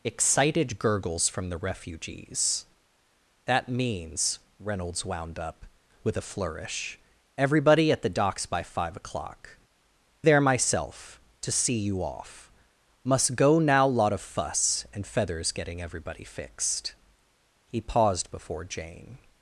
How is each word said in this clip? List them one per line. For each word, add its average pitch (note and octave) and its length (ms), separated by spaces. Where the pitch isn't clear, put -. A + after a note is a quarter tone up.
Excited C#3 760
gurgles F#2 500
from F#2 200
the E2+ 100
refugees. - 1040
"That B2+ 240
means," G#2+ 680
Reynolds F#2 460
wound E2 320
up, D#2+ 300
with G#2+ 140
a G2+ 80
flourish, - 760
"everybody D3+ 540
at B2+ 100
the A2+ 80
docks G2 380
by F2 160
five E2+ 340
o'clock. - 600
There D3+ 200
myself, - 760
to - 100
see - 280
you G2+ 240
off. - 500
Must C3 320
go D3 240
now C#3 280
lot A2 260
of G2 80
fuss - 720
and G2 140
feathers F2 440
getting F2 300
everybody E2+ 420
fixed." - 680
He A#2 140
paused G#2 480
before F2 360
Jane. F2 580